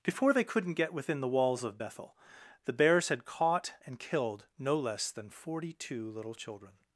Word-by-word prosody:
Before 275 +1 +4
they 250 -3 +5
couldn't 205 -6 -1
get 160 0 +1
within 145 -1 -3
the 130 - -1
walls 130 -1 +3
of 110 -3 -6
Bethel - - -11 0.5
the - - -2
bears 170 +3 +7
had 120 - -1
caught 165 +2 +1
and 130 -4 -12
killed 105 -4 -3
no 140 +3 +1
less 115 -8 -2
than 105 -3 -13
forty 165 0 -7
two 115 -9 -8
little 110 +1 -9
children. 100 -4 -13
135 Hz, 190 wpm, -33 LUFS, 115-165 Hz, 0.5 s, bears